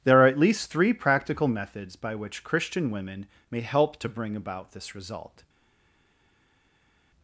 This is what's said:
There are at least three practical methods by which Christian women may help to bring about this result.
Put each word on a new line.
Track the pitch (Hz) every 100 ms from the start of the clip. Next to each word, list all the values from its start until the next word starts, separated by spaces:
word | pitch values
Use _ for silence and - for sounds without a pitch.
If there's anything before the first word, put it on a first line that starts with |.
There | 131 131
are | 131
at | 143
least | 180 214 -
three | 151 202
practical | 226 143 139 - 147 147
methods | 107 101 107 95
by | 92 110
which | 110 104 -
Christian | - - - 185 143
women | 104 95 95 101 _ _
may | 120
help | 117 139 151 -
to | 113
bring | 107 110
about | 104 101 92 92
this | 98 - 101
result. | 92 101 - _ _ _ _ _ _ _ _ _ _ _ _ _ _ _ _ _ _ _